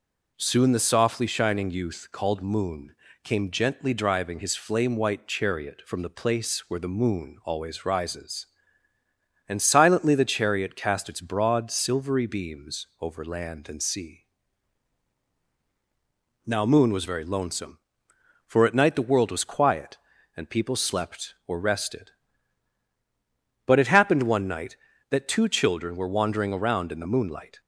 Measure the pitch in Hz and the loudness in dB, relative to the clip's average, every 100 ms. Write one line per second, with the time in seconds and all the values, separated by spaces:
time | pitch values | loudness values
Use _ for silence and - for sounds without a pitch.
0 | _ _ _ _ - 123 131 117 - 113 | _ _ _ _ 0 4 4 4 4 4
1 | 113 - 110 - 110 101 98 90 87 - | 4 2 -4 0 0 0 -2 -4 -6 -8
2 | - - 101 101 95 107 95 78 71 _ | -16 -4 -2 -2 -2 -2 -2 -6 -14 _
3 | - _ - 107 98 87 120 139 135 113 | -20 _ -4 -2 -2 -2 -2 0 -4 0
4 | 101 92 90 85 98 - - 110 123 113 | 0 0 -2 -6 -6 -8 -2 0 0 0
5 | 107 101 - - 104 82 71 - - 90 | -2 -2 -6 -2 -2 -2 -6 -14 -10 -6
6 | 85 - 117 117 113 - - 87 90 98 | -6 -4 -2 -2 -2 -6 -6 -6 -4 0
7 | 123 92 71 - - 80 82 80 95 95 | 0 0 -6 -12 -8 -6 -6 -6 -2 -2
8 | 87 76 - - - _ _ _ _ _ | -2 -10 -12 -12 -12 _ _ _ _ _
9 | _ _ _ _ - 101 - 139 165 180 | _ _ _ _ -8 -2 4 8 8 6
10 | 156 139 120 - 107 98 95 - 107 98 | 4 2 2 2 0 0 -4 -4 -2 -2
11 | - 87 90 95 110 117 113 - - 131 | -4 -14 -6 0 2 0 -2 -4 -2 -2
12 | 135 135 117 104 85 76 73 - - _ | 0 -2 -2 -4 -8 -12 -12 -14 -14 _
13 | 82 80 80 87 85 78 76 78 - 101 | -10 -8 -8 -8 -8 -10 -14 -8 -6 -6
14 | 82 78 _ _ _ _ _ _ _ _ | -10 -16 _ _ _ _ _ _ _ _
15 | _ _ _ _ _ _ _ _ _ _ | _ _ _ _ _ _ _ _ _ _
16 | _ _ _ _ - 113 107 151 123 98 | _ _ _ _ -4 0 4 6 6 2
17 | 90 85 80 98 87 - 80 80 _ _ | -4 -6 -4 -4 -4 -8 -10 -18 _ _
18 | _ _ _ _ _ 113 113 117 147 - | _ _ _ _ _ 4 4 6 4 2
19 | 117 131 110 90 - - 143 82 73 - | 2 2 2 -2 -6 2 2 2 -6 -20
20 | _ _ _ - 82 113 113 127 - 95 | _ _ _ -14 -4 -4 -2 -2 -2 -4
21 | 85 - - _ - 87 104 101 - - | -6 -10 -16 _ -8 -2 0 -2 -4 -10
22 | - _ _ _ _ _ _ _ _ _ | -20 _ _ _ _ _ _ _ _ _
23 | _ _ _ _ _ _ - 131 127 196 | _ _ _ _ _ _ 4 6 8 6
24 | 202 151 117 110 95 82 85 - _ _ | 6 2 4 2 0 -6 -8 -14 _ _
25 | _ 135 - - 226 - 113 85 87 87 | _ -4 0 0 2 2 2 0 -6 -4
26 | 92 101 107 107 101 98 110 107 85 80 | -2 0 0 0 -2 0 0 0 -2 -8
27 | 85 127 98 73 - - | -2 -2 -2 -8 -14 -20